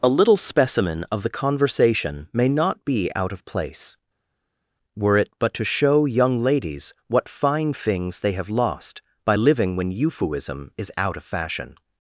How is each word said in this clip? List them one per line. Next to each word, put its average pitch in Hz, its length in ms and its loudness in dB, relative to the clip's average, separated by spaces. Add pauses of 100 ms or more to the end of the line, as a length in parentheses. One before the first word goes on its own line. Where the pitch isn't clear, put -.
A 127 60 6
little 196 260 6
specimen 90 760 0
of 104 100 -4
the 110 80 -4
conversation 123 1040 0
may 120 160 2
not 156 340 -2
be 110 320 -2
out 92 160 -2
of 98 140 -12
place, - 520 -6 (960)
were 101 220 2
it 104 220 2
but 113 160 0
to - 100 -6
show 147 440 2
young 123 340 2
ladies 110 520 -2 (140)
what 117 220 0
fine 151 440 -2
things 90 460 -2
they 101 140 0
have 92 160 -6
lost 107 520 -2 (240)
by 107 100 4
living 107 420 4
when 92 160 -2
Euphuism 76 880 -4
is 98 200 -6
out 95 200 -2
of 76 80 -14
fashion. 80 500 -6 (280)